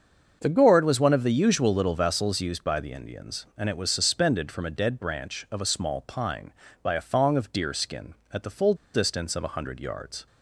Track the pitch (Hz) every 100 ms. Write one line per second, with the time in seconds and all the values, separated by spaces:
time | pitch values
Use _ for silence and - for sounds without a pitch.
0 | _ _ _ _ 143 180 277 170 156 127
1 | 143 143 123 117 220 190 120 98 92 82
2 | 85 - 104 95 90 85 87 76 76 65
3 | 58 55 50 - - - 107 85 92 -
4 | - - 170 101 76 - 85 78 107 127
5 | 87 76 71 - - 101 98 - 85 69
6 | - - 110 58 50 _ - _ 101 82
7 | - 127 139 147 113 101 78 67 - 64
8 | 50 - _ 101 104 - 196 196 _ 120
9 | 98 90 85 87 80 - 67 64 65 50
10 | - - - _